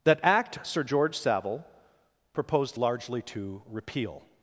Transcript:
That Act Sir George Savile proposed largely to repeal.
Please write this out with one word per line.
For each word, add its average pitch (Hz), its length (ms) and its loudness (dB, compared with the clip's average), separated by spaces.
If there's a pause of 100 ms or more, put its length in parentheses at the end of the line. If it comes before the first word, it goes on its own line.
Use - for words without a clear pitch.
That 156 200 6
Act 202 420 2
Sir 151 200 -2
George 143 340 0
Savile 110 480 0 (680)
proposed 139 440 0
largely 120 460 -2
to 98 440 -10
repeal. 107 580 -8 (180)